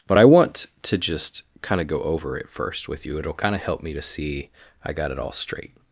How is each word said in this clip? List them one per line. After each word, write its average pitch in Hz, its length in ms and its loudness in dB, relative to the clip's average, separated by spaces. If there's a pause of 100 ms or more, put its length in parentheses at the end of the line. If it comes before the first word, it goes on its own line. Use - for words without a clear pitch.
But 95 120 6
I 113 80 10
want 160 400 6 (180)
to 104 140 0
just - 460 -4 (180)
kind 92 200 0
of 76 60 -4
go 76 140 -2
over 80 360 -4
it - 120 -10
first - 380 -8
with 76 180 -8
you; 76 140 -6
it'll 78 160 -4
kind 104 220 0
of 92 60 -4
help 82 200 -4
me 80 120 -8
to 82 80 -6
see 71 480 -4 (340)
I - 80 -6
got 73 200 -4
it 65 60 -6
all 62 140 -6
straight. - 460 -10 (140)